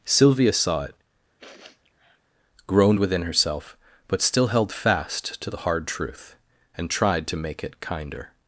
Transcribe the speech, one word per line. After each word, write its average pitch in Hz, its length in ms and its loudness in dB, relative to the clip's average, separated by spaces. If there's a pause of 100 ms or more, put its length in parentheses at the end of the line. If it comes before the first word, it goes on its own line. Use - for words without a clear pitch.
Sylvia 131 460 4
saw 80 320 -2
it, - 140 -10 (1700)
groaned 101 340 6
within 92 260 0
herself, 78 520 -2 (320)
but - 140 -2
still 127 260 2
held 110 240 2
fast - 680 -2
to - 80 -8
the - 140 -10
hard 82 220 -2
truth, - 500 -8 (420)
and 87 120 -6
tried 87 380 0
to - 80 -6
make 78 280 -8
it - 160 -12
kinder. 73 540 -10 (140)